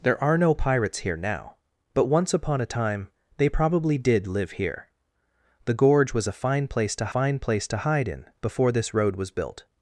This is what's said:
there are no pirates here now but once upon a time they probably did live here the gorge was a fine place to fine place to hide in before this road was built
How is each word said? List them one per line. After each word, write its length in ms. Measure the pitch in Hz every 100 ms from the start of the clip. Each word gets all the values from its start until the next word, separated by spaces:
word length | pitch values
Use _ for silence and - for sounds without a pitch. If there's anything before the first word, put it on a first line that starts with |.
there 180 | 127 -
are 160 | 143 165
no 180 | 175
pirates 440 | 151 135 131 104 -
here 180 | 98 82
now 400 | 95 85 53 _ _ _ _
but 140 | - 131
once 260 | 160 180
upon 260 | 165 - 139
a 60 |
time 460 | 117 117 110 101 95 _ _ -
they 120 | 143
probably 500 | - 156 175 160 143
did 260 | 123 110
live 280 | 95 98 90
here 340 | - 92 - - _ _ _ _ _ _ _
the 100 | -
gorge 360 | 113 135 147 135
was 160 | 117 101
a 160 | -
fine 240 | 127 139 139
place 280 | 120 107
to 180 | - 107
fine 240 | 127 139 139
place 280 | - 107 -
to 180 | 110
hide 240 | 151 151 113
in 160 | 67 - _
before 320 | 113 - 127
this 220 | 120 110
road 200 | 110 104
was 160 | 95 95
built 340 | - 69 - _ _